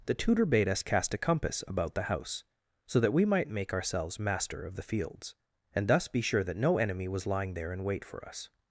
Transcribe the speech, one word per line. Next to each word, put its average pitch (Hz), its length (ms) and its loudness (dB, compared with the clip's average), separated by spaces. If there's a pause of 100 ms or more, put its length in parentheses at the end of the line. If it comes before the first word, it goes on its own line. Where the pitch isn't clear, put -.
The 120 80 0
Tutor 226 320 4
bade 110 220 4
us 98 160 0
cast - 300 0
a 104 40 -2
compass - 500 0
about 90 280 -2
the 92 80 -2
house, - 400 -4 (420)
so - 140 4
that 110 140 4
we 180 120 4
might 196 240 0
make 101 240 -4
ourselves 87 460 -2
master 101 460 -2
of 90 100 -8
the 98 80 -8
fields, - 520 -6 (380)
and 101 140 0
thus 147 200 4
be 123 140 0
sure 110 220 2
that 87 140 -4
no 156 200 2
enemy 95 300 0
was 95 180 -4
lying 95 300 -2
there 85 180 -4
in 92 100 -4
wait 98 220 -2
for - 180 -12
us. - 260 -14 (200)